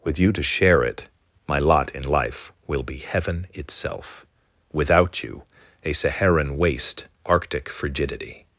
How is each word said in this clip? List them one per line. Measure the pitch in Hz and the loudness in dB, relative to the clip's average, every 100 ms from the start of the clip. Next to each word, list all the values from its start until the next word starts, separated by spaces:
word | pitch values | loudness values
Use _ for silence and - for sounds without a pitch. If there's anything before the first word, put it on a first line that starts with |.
With | 82 76 | -4 2
you | 92 | 2
to | 98 | 2
share | - - 92 80 | 0 2 6 6
it | 58 - - _ _ _ - | 4 -4 -16 _ _ _ -4
my | 71 | 0
lot | 73 76 67 | 4 4 2
in | 69 | -8
life | 67 73 58 - - _ | -2 -2 -2 -8 -12 _
will | - 71 | -6 -4
be | 62 69 | -4 -10
heaven | - 95 85 85 92 | -4 -4 -2 -6 -8
itself. | - - - - - - - _ _ _ _ _ | -10 -2 -2 -2 -8 -14 -18 _ _ _ _ _
Without | 78 76 85 90 - | -2 4 4 4 -2
you | - - - _ _ _ | -6 -14 -18 _ _ _
a | 80 | 0
Saharan | 73 73 - 95 82 71 71 | 0 0 2 2 4 0 0
waste | 87 64 - - - _ - | 0 0 -4 -6 -10 _ 0
Arctic | 87 - 73 - | 0 2 -8 -8
frigidity. | - 76 69 71 - - - _ | -8 -6 -2 -4 -6 -12 -18 _